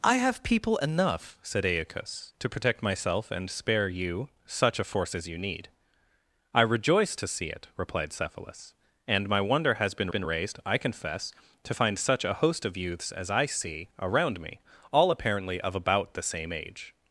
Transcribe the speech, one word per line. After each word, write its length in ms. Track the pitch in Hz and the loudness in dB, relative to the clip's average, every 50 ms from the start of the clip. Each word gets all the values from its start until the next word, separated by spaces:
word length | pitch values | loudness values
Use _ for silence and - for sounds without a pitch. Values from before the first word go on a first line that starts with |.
| - | 6
"I 120 | 214 247 | 4 4
have 260 | 254 247 262 233 - | 6 4 2 0 0
people 360 | - - 233 220 - 226 220 | 0 2 2 2 4 2 0
enough," 600 | - 139 156 156 165 190 165 92 - - - - _ - | 2 0 0 2 2 2 2 0 -2 -6 -12 -20 _ -14
said 200 | - - 104 92 | -2 -2 0 2
Aeacus, 720 | 92 87 82 80 - - - - - - - - - _ _ | 2 2 0 -2 -4 -8 -10 -10 -8 -12 -12 -14 -16 _ _
"to 100 | - - | -6 -4
protect 320 | - 110 - 127 113 - | -4 0 0 0 0 2
myself 480 | - 101 95 - - 92 85 101 110 - | 0 -2 0 0 0 0 0 0 -2 -4
and 220 | 98 90 92 90 | -6 -6 -6 -6
spare 360 | - - - - 110 107 101 | -8 -4 0 0 2 2 2
you 420 | 95 90 90 90 87 85 95 131 - _ _ _ | 0 -2 -2 -2 -2 -2 -4 -6 -8 _ _ _
such 320 | - - - 131 117 - - | -12 0 2 2 4 4 0
a 40 | - | -4
force 300 | - - 101 90 - - | 0 0 -2 0 0 -4
as 140 | 90 82 | -6 -6
you 100 | 85 82 | -6 -8
need." 320 | 82 95 101 87 82 80 - _ _ _ _ _ _ _ _ _ _ _ _ _ _ _ _ - | -6 -4 -6 -6 -8 -12 -18 _ _ _ _ _ _ _ _ _ _ _ _ _ _ _ _ 6
"I 60 | 117 | 6
rejoice 540 | 113 110 117 113 107 147 165 208 208 - - | 6 6 4 2 4 4 6 6 4 2 -2
to 100 | - - | -6 -6
see 200 | 92 - - 90 | -6 -4 -4 -6
it," 200 | 78 - - - - _ | -6 -6 -10 -14 -14 _
replied 340 | - 90 - - 87 78 76 | -6 -6 -2 -2 -2 -2 -2
Cephalus, 640 | - - 80 76 - - - - - - - - _ _ _ _ _ _ _ | -4 -6 -6 -6 -6 -12 -14 -14 -14 -16 -20 -20 _ _ _ _ _ _ _
"and 220 | - 107 98 101 98 | 0 0 0 2 2
my 120 | 104 101 | 2 2
wonder 340 | 98 101 131 156 160 139 113 | 4 4 2 4 4 2 2
has 180 | - 107 98 - | 2 0 -2 0
been 160 | - 101 92 | -2 -2 -2
been 160 | - 101 | 0 -2
raised, 380 | 92 82 82 82 90 104 - - _ | -2 -2 -2 -2 -2 -4 -8 -8 _
I 140 | 95 104 127 | -2 -2 0
confess, 540 | - 147 110 - - 80 78 92 - - - - _ _ _ _ _ | 0 -2 -4 -4 -6 -6 -6 -6 -8 -10 -12 -16 _ _ _ _ _
to 100 | - | -6
find 260 | 120 - 120 107 101 - | 0 2 2 2 2 0
such 280 | - - 131 - - | 2 2 2 2 2
a 80 | 101 104 | -2 0
host 320 | - - 160 170 - - | 2 2 2 2 0 -6
of 100 | 104 90 | -6 -4
youths 340 | 95 90 87 87 85 - - | -4 -4 -4 -6 -6 -8 -10
as 200 | - - 92 92 | -8 -8 -6 -2
I 160 | 101 117 147 | 0 0 0
see 420 | 143 - - - 90 78 80 87 - _ - | 0 -4 -6 -6 -6 -8 -10 -12 -14 _ -6
around 380 | 95 92 104 143 175 147 104 85 | -4 0 2 2 2 2 -2 -6
me, 220 | 80 80 80 - _ _ - - - - | -8 -12 -14 -16 _ _ -20 -20 -10 2
all 180 | - 147 175 185 | 4 6 6 6
apparently 520 | 160 - - 117 101 101 95 92 90 87 | 4 0 0 0 0 0 -2 -4 -4 -2
of 120 | - 95 90 | -2 -2 -2
about 380 | 95 87 90 95 101 98 - | 0 2 4 4 4 2 -2
the 100 | _ 90 | _ -8
same 300 | - - - 85 80 82 | -6 -6 -6 -6 -6 -6
age. 420 | 85 78 - - 104 - - - _ _ _ _ | -6 -8 -8 -10 -14 -16 -18 -18 _ _ _ _